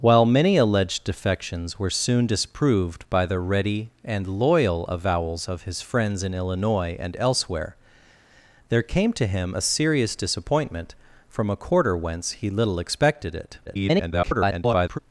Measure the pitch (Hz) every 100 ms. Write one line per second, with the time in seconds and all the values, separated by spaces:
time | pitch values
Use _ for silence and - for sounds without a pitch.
0 | 120 117 117 131 180 185 110 101 92 -
1 | - - 104 92 - 87 85 - 95 -
2 | - 123 120 104 - - 147 104 90 80
3 | - 92 90 92 90 98 101 104 110 _
4 | - 104 95 98 131 170 110 85 - 90
5 | 92 85 82 82 - 90 - 87 - 123
6 | 107 98 95 92 92 92 107 104 85 85
7 | 90 87 123 127 - 85 - - _ _
8 | _ _ _ - _ _ _ 117 - 175
9 | 220 233 104 95 90 95 - - 156 151
10 | 110 - 98 - - 147 135 85 82 -
11 | - - _ - 107 98 - 180 123 87
12 | 82 85 - - 104 98 113 87 85 -
13 | 147 - 82 80 - - - 98 98 180
14 | 85 87 - 117 98 90 120 101 90 -
15 | _